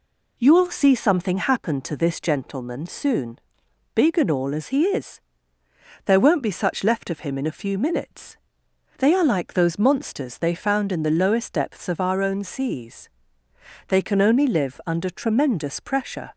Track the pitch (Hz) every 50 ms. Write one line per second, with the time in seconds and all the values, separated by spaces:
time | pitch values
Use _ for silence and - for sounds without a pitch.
0 | _ _ _ _ _ _ _ _ 233 269 320 359 359 349 - - - 277 262 -
1 | - 226 185 180 - 190 180 190 - - 262 - - - 147 135 - - 151 127
2 | 165 170 160 - - - 151 135 127 - - 135 123 120 123 131 160 175 - -
3 | - 285 262 160 123 117 117 _ _ _ _ _ _ _ _ _ _ _ _ -
4 | 285 330 - 339 269 175 151 131 131 139 143 156 147 - 262 277 320 403 381 165
5 | 123 - - - _ _ _ _ _ _ _ _ _ _ _ _ _ - - -
6 | _ - 190 190 202 285 349 294 254 214 170 - 214 185 - - 190 208 233 -
7 | - - 165 - - 147 135 135 139 156 - - - 196 196 185 233 330 359 -
8 | - _ _ - - - - _ _ _ _ _ _ _ _ _ _ _ _ -
9 | 262 285 349 381 349 277 208 185 - - - 185 175 175 165 - 208 254 294 254
10 | - - - - 131 123 - - 170 170 175 - - 208 202 208 208 190 196 165
11 | 151 156 156 165 185 196 214 233 226 - - 165 135 - - - - - 175 156
12 | 185 185 190 190 196 196 196 196 196 - - - 269 254 170 127 117 113 - -
13 | - _ _ _ _ _ _ _ _ _ _ _ - - - - - _ 190 190
14 | 190 - 208 196 196 214 226 262 294 269 202 156 143 131 - - - 170 165 170
15 | 165 180 - - - 226 214 240 302 294 226 156 - 143 - - _ - 269 269
16 | - - - 139 127 120 -